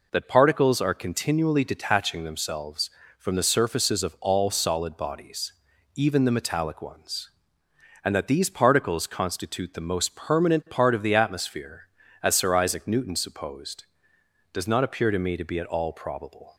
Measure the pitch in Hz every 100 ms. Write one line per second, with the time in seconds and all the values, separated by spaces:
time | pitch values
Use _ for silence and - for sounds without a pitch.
0 | _ 87 - 127 147 156 135 123 95 87
1 | 92 85 - 156 160 147 123 101 - 101
2 | - 85 80 78 - 78 76 76 - _
3 | - _ - 92 87 - 117 123 - 101
4 | 92 - 95 98 101 - 95 82 82 76
5 | 73 71 - - - _ _ _ _ -
6 | 147 143 127 120 - 85 80 - 73 -
7 | - - - _ _ _ _ _ - -
8 | 98 98 92 147 190 - 123 139 - 82
9 | - - 92 - 90 - 90 - 85 90
10 | - - - 156 170 160 - - 123 117
11 | 107 107 110 92 - 76 71 - - _
12 | _ - 95 - 95 90 90 85 - 117
13 | 107 85 - - 76 69 69 - _ _
14 | _ _ _ _ _ 95 92 113 135 -
15 | 113 98 90 87 82 85 87 85 82 -
16 | - 71 78 - -